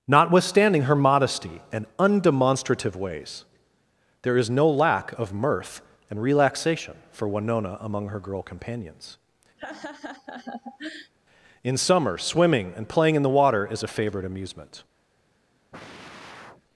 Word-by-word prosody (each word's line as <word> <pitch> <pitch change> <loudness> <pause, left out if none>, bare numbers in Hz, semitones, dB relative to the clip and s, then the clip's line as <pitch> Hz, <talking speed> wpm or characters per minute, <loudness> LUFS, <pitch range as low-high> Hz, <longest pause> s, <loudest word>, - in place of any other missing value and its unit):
Notwithstanding 180 +4 +5
her 150 +3 +3
modesty 135 - +1
and 110 -2 -7
undemonstrative 135 - +2
ways, 95 0 -10 0.8
there 125 0 0
is 125 -2 +1
no 145 +6 +3
lack 155 +2 +1
of 115 -5 -7
mirth 100 - -4 0.3
and 105 0 -9
relaxation 145 +5 0 0.2
for 115 -10 -7
Winona 105 -1 -4
among 105 -2 -8
her 105 0 -9
girl 95 -1 -9
companions. 100 -2 -14 2.5
In 125 +1 -2
summer, 180 +7 +2
swimming 160 - +1
and 110 - -11
playing 160 +2 +2
in 145 - +2
the 135 - +2
water 135 -7 +3
is 110 -1 -7
a - - -4
favorite 105 -3 -5
amusement. 95 -1 -13
125 Hz, 115 wpm, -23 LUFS, 105-150 Hz, 2.5 s, Notwithstanding